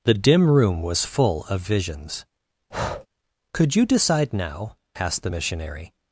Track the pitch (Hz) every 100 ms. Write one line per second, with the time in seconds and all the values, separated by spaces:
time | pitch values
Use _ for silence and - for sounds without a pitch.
0 | - 110 131 170 170 143 107 85 85 85
1 | - - 120 80 - 98 92 104 85 73
2 | 78 - - _ _ _ _ - - -
3 | - _ _ _ _ - 156 202 240 254
4 | - 156 143 101 85 73 107 - _ -
5 | 90 - 95 85 - 85 78 73 85 _
6 | _